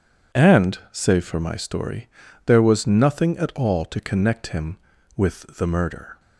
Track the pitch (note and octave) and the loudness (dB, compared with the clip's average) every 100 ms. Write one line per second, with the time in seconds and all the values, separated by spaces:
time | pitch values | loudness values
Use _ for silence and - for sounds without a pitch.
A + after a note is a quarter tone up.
0 | _ _ _ A#2 F3 D3 F2+ - - - | _ _ _ 4 6 6 4 -4 -14 -4
1 | - F2+ E2+ E2 E2 D#2 - - - G2+ | 0 0 0 -6 -6 -8 -8 -8 -8 -10
2 | - _ - _ - A#2 A2+ G#2+ - G#2 | -16 _ -20 _ 2 4 4 2 2 2
3 | C#3+ D3 E3+ E3+ E3 - A#2 F2 - G#2+ | 2 0 -4 -2 -6 -2 -2 -2 -4 -10
4 | - G2 G#2 A2 - E2 D#2 F#2+ _ _ | -4 -2 -2 -4 -8 -8 -8 -12 _ _
5 | _ - F#2+ - - - F2 E2+ E2+ C#2 | _ -4 -4 -4 -20 -6 -4 -2 -4 -8
6 | - - _ | -18 -20 _